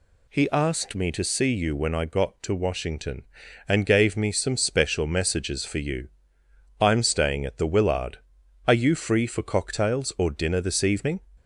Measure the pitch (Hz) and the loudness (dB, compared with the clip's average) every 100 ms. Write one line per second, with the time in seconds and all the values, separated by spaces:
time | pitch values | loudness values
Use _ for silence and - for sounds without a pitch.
0 | _ _ _ - 143 147 160 165 - 95 | _ _ _ -2 0 2 0 -2 -6 -2
1 | 90 80 90 - 135 113 80 71 80 82 | -2 -2 -4 0 0 2 0 0 0 0
2 | 82 95 90 _ - 95 92 90 87 78 | 0 0 0 _ -6 -2 -2 -4 -6 -6
3 | - 65 - - - - - 101 101 101 | -8 -10 -14 -20 -20 -18 0 2 6 6
4 | 107 107 107 - - 127 - - 78 - | 4 2 -2 0 -2 -2 0 2 2 0
5 | 76 87 90 82 - 69 - 80 71 64 | 0 0 0 -2 -4 -8 -6 -6 -4 -6
6 | 67 _ _ _ _ - _ _ 107 110 | -10 _ _ _ _ -20 _ _ 4 4
7 | 113 - 71 69 69 - 82 98 101 65 | 2 0 0 0 -4 -2 0 2 2 0
8 | 64 - _ _ _ _ - 120 127 160 | -4 -12 _ _ _ _ 2 2 2 0
9 | - 113 117 - - 98 - - 107 127 | 0 0 0 -4 -2 -2 -2 -2 0 0
10 | 135 - 87 73 80 90 90 - 98 101 | -4 -2 -2 0 -2 0 -2 0 0 0
11 | - 185 - - | -2 -6 -10 -20